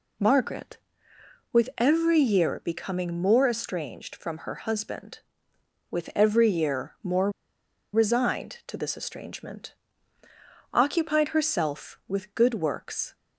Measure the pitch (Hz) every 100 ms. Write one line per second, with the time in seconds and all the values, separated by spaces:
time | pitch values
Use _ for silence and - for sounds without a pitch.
0 | _ _ 202 269 - 117 - - _ _
1 | _ - - _ _ 240 226 - 254 320
2 | 330 330 254 202 160 92 - 165 - 180
3 | 175 170 185 233 262 220 - 180 139 95
4 | - - - 160 - 135 - 214 - 104
5 | - - _ _ _ _ _ _ _ 175
6 | - - 214 220 226 175 151 135 135 _
7 | 175 180 196 - _ _ _ _ _ 214
8 | 214 233 233 120 - - - - 147 -
9 | - 135 87 - 135 - - _ _ _
10 | _ _ - - - - _ - 277 -
11 | 320 302 302 311 294 - 156 143 - -
12 | - 190 - - 240 214 156 - - -
13 | - _ _